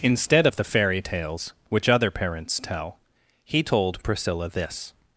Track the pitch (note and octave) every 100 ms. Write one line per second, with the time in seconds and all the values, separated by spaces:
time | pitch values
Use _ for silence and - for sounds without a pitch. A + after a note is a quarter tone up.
0 | B2+ B2 - D3+ C#3+ - G#2 A2+ G2+ F#2
1 | - F2+ D#2 E2+ - _ _ G#2+ - A#2+
2 | A2 - F#2 E2 E2 - - E2+ E2 -
3 | _ _ _ _ _ D#3 D#3 A2+ F#2 -
4 | - G#2 - E2+ E2+ F#2 E2 - - _
5 | _